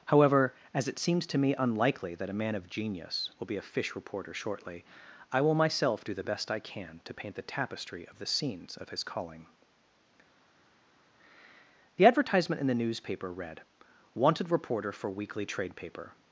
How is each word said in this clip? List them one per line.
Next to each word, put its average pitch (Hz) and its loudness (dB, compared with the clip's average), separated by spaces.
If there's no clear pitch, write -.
However, 139 6
as 139 0
it - -6
seems 170 0
to - 0
me 139 4
unlikely 113 0
that 92 -4
a 101 -4
man 110 0
of 92 -6
genius 104 -6
will 92 -6
be 101 -2
a 92 -4
fish - -4
reporter 95 -8
shortly 92 -8
I 131 4
will 156 4
myself 151 2
do 107 -6
the 92 -6
best 107 -4
I 110 0
can 82 -12
to - -12
paint 101 -10
the - -6
tapestry - -6
of - -20
the 101 -8
scenes 92 -4
of - -12
his - -8
calling. 82 -8
The 180 8
advertisement 190 6
in 143 0
the 131 4
newspaper 113 -2
read: 85 -8
"Wanted 160 2
Reporter 110 0
for - -6
weekly 101 -6
trade 92 -6
paper." - -12